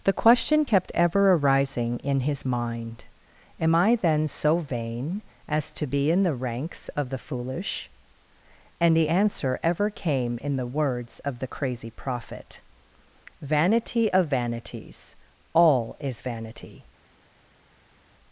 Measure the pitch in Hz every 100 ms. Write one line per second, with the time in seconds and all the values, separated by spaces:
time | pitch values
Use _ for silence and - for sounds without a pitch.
0 | - 190 220 247 - 302 294 196 - -
1 | 170 196 196 170 139 135 139 - 117 120
2 | 135 139 131 143 131 123 120 117 113 113
3 | - - _ _ - - 160 165 196 233
4 | 165 151 156 - 151 170 147 120 117 117
5 | 143 196 - _ - 151 - - 131 143
6 | 143 180 196 127 123 120 160 - - -
7 | 131 131 - 127 123 139 202 - - -
8 | _ _ _ _ _ - - _ 170 160
9 | 160 175 208 - 131 127 160 170 208 -
10 | 165 135 120 120 143 135 123 139 147 123
11 | 120 - 143 123 131 - 135 123 117 -
12 | - 123 - 113 - - - - _ _
13 | _ _ - _ 139 151 175 226 - 233
14 | 226 190 160 131 120 117 - 117 - -
15 | - - - _ _ 160 170 131 117 -
16 | 147 120 127 117 113 - - 123 - _
17 | _ _ _ _ _ _ _ _ _ _
18 | _ _ _